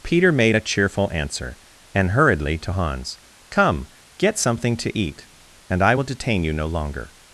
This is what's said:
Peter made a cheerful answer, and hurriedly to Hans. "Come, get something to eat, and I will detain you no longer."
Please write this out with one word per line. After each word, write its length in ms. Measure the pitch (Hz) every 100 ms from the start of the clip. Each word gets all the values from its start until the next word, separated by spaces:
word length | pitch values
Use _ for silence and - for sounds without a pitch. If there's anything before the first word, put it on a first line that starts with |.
Peter 280 | - 170 185
made 260 | 143 113
a 60 | 110
cheerful 480 | - - 98 - 98
answer, 460 | 82 71 - 64 - - - -
and 180 | 98 92
hurriedly 460 | 113 151 85 73 80
to 120 | -
Hans. 480 | 92 82 65 62 - - - -
"Come, 380 | - 190 76 65 - - -
get 200 | 190 220
something 380 | 127 117 123 117
to 180 | - 110
eat, 300 | 85 - - - - - -
and 120 | 90
I 140 | 98
will 100 | 127
detain 400 | 127 123 - 101
you 100 | 80
no 140 | 78 78
longer." 480 | 82 76 69 57 - -